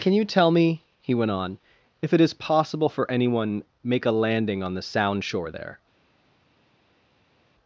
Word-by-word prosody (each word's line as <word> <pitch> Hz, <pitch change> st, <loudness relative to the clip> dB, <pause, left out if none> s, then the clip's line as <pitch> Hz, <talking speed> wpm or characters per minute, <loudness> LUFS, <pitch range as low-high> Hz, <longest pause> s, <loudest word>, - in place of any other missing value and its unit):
"Can 190 Hz, -, +3 dB
you 215 Hz, +2 st, +3 dB
tell 190 Hz, -5 st, +5 dB
me," 165 Hz, -1 st, +3 dB, 0.2 s
he 130 Hz, -, -3 dB
went 115 Hz, -2 st, +1 dB
on, 95 Hz, 0 st, -5 dB, 0.4 s
"if 160 Hz, -, -4 dB
it 175 Hz, -, +5 dB
is 165 Hz, -2 st, +5 dB
possible 155 Hz, -1 st, 0 dB
for 135 Hz, -1 st, -3 dB
anyone 120 Hz, -4 st, 0 dB, 0.2 s
make 125 Hz, +1 st, -1 dB
a 120 Hz, -, +2 dB
landing 110 Hz, -3 st, 0 dB
on 90 Hz, 0 st, -5 dB
the 95 Hz, -, -6 dB
sound 100 Hz, -1 st, -1 dB
shore, -, -, -5 dB
there? -, -, -13 dB
125 Hz, 165 wpm, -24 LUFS, 105-160 Hz, 0.4 s, tell